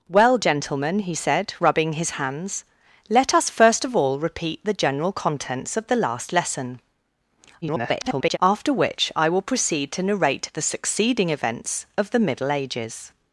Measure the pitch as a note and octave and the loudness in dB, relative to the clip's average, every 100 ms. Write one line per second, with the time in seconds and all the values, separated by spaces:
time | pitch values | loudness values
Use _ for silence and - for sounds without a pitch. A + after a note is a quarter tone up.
0 | - F#3+ A#3 B3 F3+ D3 - C#3 D3 G3+ | 4 6 6 6 4 2 0 -2 -2 -2
1 | F3+ D#3+ - D3+ G3+ - E3 D#3 D#3+ D3+ | -4 -4 0 0 -2 2 4 4 0 -2
2 | E3+ - C3+ C#3+ F#3+ - _ _ _ _ | -4 -4 -6 -6 -10 -10 _ _ _ _
3 | _ A3+ C4+ E4+ - - A3+ A3+ C#4 A3+ | _ 2 4 2 0 6 6 6 0 2
4 | C#3 C#3 D#3+ - E3 - G#3 G3+ D3 C#3 | 2 0 -4 -4 -8 -6 -6 0 0 0
5 | F3 - E3 C#3+ - B2+ C3 A3 A3 B3 | -2 -2 -2 -2 -4 -6 -4 -6 -2 0
6 | C#3+ B2 - F3 - - B2 B2+ _ _ | 0 -4 -2 -2 -2 -6 -6 -10 _ _
7 | _ _ _ _ - _ D#3+ D#3 - - | _ _ _ _ -20 _ -6 -4 0 -2
8 | - C#3+ E3 E3+ F#3 G#3 - A#3+ C3 - | 0 -2 -2 2 2 2 0 2 0 0
9 | - - D#3+ F#3 - B3+ - D#3 C#3 - | -4 2 2 2 0 -2 0 -2 -4 -2
10 | F#3 G3+ D3+ B2 - - - - - - | -2 2 0 0 -6 -6 -6 -4 -4 0
11 | A3+ A#3+ F3 D3+ A#2 A#2 - - - - | 0 2 0 0 -2 -4 -8 -8 -6 -4
12 | G3+ A#3+ F#3+ A#2+ C3 C#3+ C3+ B2 A2+ - | 0 2 2 0 -2 -2 -2 -6 -8 -10
13 | - _ _ | -18 _ _